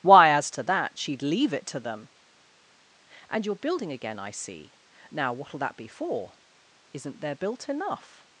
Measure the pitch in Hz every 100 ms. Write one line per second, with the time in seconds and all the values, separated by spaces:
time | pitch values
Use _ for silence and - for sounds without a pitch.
0 | 175 190 160 147 147 - 120 190 143 -
1 | - 135 143 190 277 143 - 143 117 107
2 | 110 _ _ _ _ _ _ _ _ _
3 | _ - - 226 208 202 285 359 180 131
4 | 113 107 101 - - 85 76 _ _ -
5 | - 156 135 123 139 143 135 - 110 -
6 | 339 120 92 - _ _ _ _ _ 147
7 | 143 - 151 143 190 254 - 285 381 -
8 | - - - _